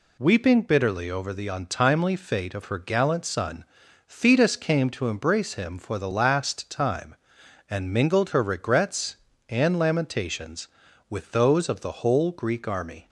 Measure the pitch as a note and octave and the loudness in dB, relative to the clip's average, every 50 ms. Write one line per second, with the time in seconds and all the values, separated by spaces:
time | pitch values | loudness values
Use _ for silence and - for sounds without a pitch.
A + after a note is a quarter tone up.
0 | _ _ _ _ A#2+ D#3+ A3 A#3 - C4 B3 A#3 - - D#3+ C#3+ B2+ A2 G2 F2 | _ _ _ _ 4 4 4 6 6 6 4 4 4 4 2 4 4 2 0 -2
1 | F2 F2 F2+ F#2+ F#2+ G2 G2 F#2+ G2+ G2+ F#2 F#2+ F#2 - - - B2 C3 D3 D#3+ | -4 -4 -4 -6 -6 -6 -8 -6 -6 -6 -6 -6 -6 -8 -2 2 2 4 4 2
2 | E3+ F#3 F#3+ F3+ - - A#2+ G2+ F2+ F#2 - G2+ - - G#2 F2+ F2 - A2 A#2 | 0 -2 -4 -6 -4 -4 -2 -2 -2 -4 -8 -10 -8 -6 -8 -8 -4 -2 0 2
3 | C3 D3 E3 E3+ - - - - F#2+ D#2 D#2+ E2 - _ _ _ _ _ _ _ | 2 2 0 -4 -6 -6 -4 -4 -4 -4 -8 -12 -16 _ _ _ _ _ _ _
4 | _ _ - - - A#3+ B3+ B3+ A#3+ F#3+ - - - - D#3 C#3+ C3 B2+ - - | _ _ -8 2 4 6 6 6 6 2 2 -4 -2 0 2 2 2 0 -2 -2
5 | C3 A#2 G#2 G2 - D3+ G3 A3 G3 - - - F#2+ E2 F2+ F2+ - - A#2 G2 | -4 -4 -4 -2 0 0 0 0 -2 -6 -8 -8 -8 -8 -10 -12 -8 -6 -6 -4
6 | F#2+ F#2+ F2+ G#2 A#2+ C3 C#3 C#3 C3+ - - - - _ - - D3 B2 F2+ D#2 | -4 -4 -2 2 2 2 2 0 -2 -4 -8 -8 -12 _ -4 -2 -2 -2 -2 -6
7 | D2+ D2+ D#2 _ _ _ _ _ - - - _ _ _ G#2 G2 F#2+ F#2 G2 A#2 | -8 -14 -20 _ _ _ _ _ -20 -20 -20 _ _ _ -6 -4 -4 0 2 2
8 | C3+ D#3+ F3 G3 G3 - - C#3 A2 G2 F#2+ F2+ - A2 A#2+ D3+ G3 F#3+ - - | 2 4 4 2 2 2 0 0 0 0 -4 -4 0 2 2 2 2 0 -4 -8
9 | - - - _ _ _ _ _ _ _ A#2 A#2 C#3 E3+ F3+ F3 E3 D#3+ D#3+ E3+ | -8 -8 -10 _ _ _ _ _ _ _ -2 0 0 2 2 2 0 0 0 -2
10 | D#3+ - - A#2 F#2+ E2+ - - E2 - E2 - - _ _ _ _ _ _ _ | -4 -4 -4 -4 -4 -4 -6 -8 -10 -12 -14 -16 -16 _ _ _ _ _ _ _
11 | _ _ G#2+ F#2+ - _ - A#2 A#2+ C3 D3 E3+ E3+ - A2+ - - F2 - - | _ _ -8 -8 -8 _ 0 2 4 4 4 2 0 -2 -6 -6 -6 -10 -10 -2
12 | - A#2 B2 C#3+ D#3+ F3 E3+ - - A2+ A#2 A2+ - A2 G2+ F#2 F2 D#2+ - - | 0 2 2 2 2 0 -4 -4 -4 -4 -4 -4 -4 -6 -4 -4 -6 -8 -12 -18
13 | _ _ | _ _